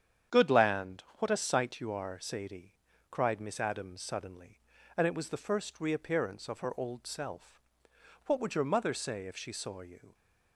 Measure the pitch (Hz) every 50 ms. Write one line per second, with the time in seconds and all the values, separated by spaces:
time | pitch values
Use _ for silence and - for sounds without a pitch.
0 | _ _ _ _ _ _ - 247 233 143 131 120 110 104 98 98 95 95 92 95
1 | - - - - 220 214 214 - - - - 127 127 120 - - 123 110 104 98
2 | 95 95 95 92 - - - 107 101 98 98 90 90 98 _ _ _ _ _ _
3 | _ _ - - 131 117 110 101 107 104 - - 117 107 104 104 95 92 90 92
4 | - - 123 101 92 95 90 90 87 85 - _ _ _ _ - - - - -
5 | 165 170 175 160 151 - - 147 - - 208 208 - - - - 160 156 156 151
6 | - - 165 165 123 95 98 - - - 113 - - 127 - - 127 120 123 117
7 | - - - - 147 123 87 85 - - - _ _ _ _ _ _ - _ _
8 | - - - - _ - 294 262 247 185 - 165 135 139 180 233 220 175 123 -
9 | - 139 117 101 95 95 - - - - 110 - - 113 98 92 90 90 87 -
10 | - 98 - _ _ _ _ _ _ _ _